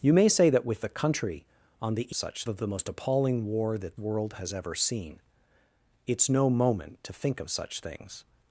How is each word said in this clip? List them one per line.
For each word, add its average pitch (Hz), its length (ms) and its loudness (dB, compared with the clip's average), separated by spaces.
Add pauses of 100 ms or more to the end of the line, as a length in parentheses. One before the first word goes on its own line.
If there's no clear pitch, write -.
You 143 120 6
may 190 140 8
say 180 220 6
that 127 160 4
with 117 160 -2
the 107 80 -6
country 110 560 -2 (360)
on 113 140 0
the 120 200 -6
such - 340 -8
of 101 100 -4
the 110 100 -2
most 98 200 -4
appalling 131 580 0
war 110 320 0
that 92 200 -8
world 107 360 -2
has 92 200 -8
ever 90 200 -6
seen, 87 460 -4 (880)
it's - 240 0
no 135 180 4
moment 120 560 0
to - 80 -14
think - 280 -4
of 80 100 -8
such - 300 -8
things. - 440 -12 (260)